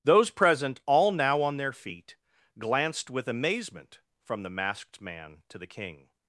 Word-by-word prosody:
Those 220 +1 +6
present, 145 -9 +2
all 145 +9 +6
now 145 -4 +2
on 145 0 -2
their 135 -1 -4
feet, 85 -8 -15 0.4
glanced 140 +7 -2
with 130 0 -6
amazement 165 - -4 0.2
from - - -7
the 95 - -10
masked 95 +2 -6
man 80 -5 -15
to - - -17
the - - -14
king. 80 -10 -13
130 Hz, 160 wpm, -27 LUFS, 95-150 Hz, 0.4 s, Those